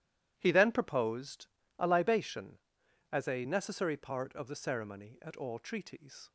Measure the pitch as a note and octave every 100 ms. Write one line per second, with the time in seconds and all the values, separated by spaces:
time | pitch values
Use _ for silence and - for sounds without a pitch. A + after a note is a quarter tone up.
0 | _ _ _ _ F#3+ E3 A3 A3+ - C#3+
1 | A2+ A#2 C#3 - - _ _ - F3 F3
2 | F3 A3+ - A2+ G2 - _ _ _ _
3 | _ C#3+ C3+ B2+ B2+ F#3+ - G3 F3 C#3+
4 | - C3 C3 - A#2 D3 - B2 G#2+ G2+
5 | G#2 B2+ D#3+ - C3 A#2 - A3 - -
6 | C#3+ - -